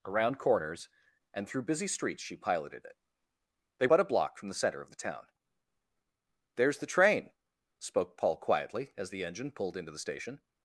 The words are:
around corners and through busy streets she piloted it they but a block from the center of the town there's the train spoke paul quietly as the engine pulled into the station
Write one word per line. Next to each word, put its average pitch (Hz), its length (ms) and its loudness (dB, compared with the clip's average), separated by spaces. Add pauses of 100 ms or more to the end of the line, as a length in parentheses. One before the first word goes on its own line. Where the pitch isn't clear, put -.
around 113 320 2
corners 85 520 2 (440)
and 101 140 -6
through 131 160 -6
busy 160 240 -2
streets - 360 -4
she - 120 -10
piloted 78 500 -4
it - 120 -18 (800)
they 127 100 2
but 156 140 8
a 196 60 2
block 85 320 0
from 104 100 -12
the 95 60 -8
center 87 280 -2
of 69 80 -16
the - 60 -20
town - 320 -10 (1300)
there's 135 240 4
the 151 60 -6
train 185 460 4 (480)
spoke - 380 -2
paul 82 200 2
quietly 98 580 -2
as 92 140 -6
the 95 140 -6
engine 104 280 -8
pulled 92 260 -6
into 80 140 -8
the 78 80 -12
station 87 420 -8 (240)